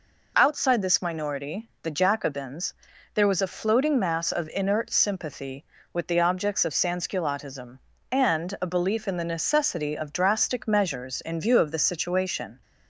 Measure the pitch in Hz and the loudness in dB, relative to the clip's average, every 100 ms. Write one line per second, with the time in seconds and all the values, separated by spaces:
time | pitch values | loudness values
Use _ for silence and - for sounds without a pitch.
0 | _ _ _ - 269 294 269 240 190 - | _ _ _ 4 4 4 2 2 2 0
1 | 175 160 151 139 139 185 - _ 165 151 | 0 -2 -4 -4 -4 -8 -10 _ -6 2
2 | 185 214 160 139 131 147 - _ - - | 2 2 0 -2 -6 -6 -8 _ -20 -20
3 | _ - 208 185 190 - 214 233 294 277 | _ 2 2 2 -2 -2 2 4 4 2
4 | 185 165 170 - 156 - 190 208 - - | 2 0 0 -2 -4 -2 0 0 0 0
5 | 208 190 151 - 139 135 _ _ _ 175 | 0 -2 -6 -6 -8 -10 _ _ _ -4
6 | - 170 170 185 202 196 165 - 180 180 | 0 2 4 2 -2 0 -2 0 -2 -2
7 | - 190 160 143 143 135 123 127 _ _ | -2 -2 0 -2 -6 -10 -12 -16 _ _
8 | _ 269 233 160 175 196 180 175 180 220 | _ 2 2 2 -2 -4 0 0 2 0
9 | 208 175 170 165 - 302 277 160 147 151 | -2 -2 -2 -2 2 2 2 -2 -4 -4
10 | 156 - 185 214 - 240 - 208 190 127 | -6 0 2 2 0 -2 2 2 2 -2
11 | 127 - - 165 196 240 190 - - 165 | -8 -8 -4 -2 4 4 4 0 -2 -2
12 | - 185 185 - 107 120 _ _ | 0 0 0 -4 -8 -10 _ _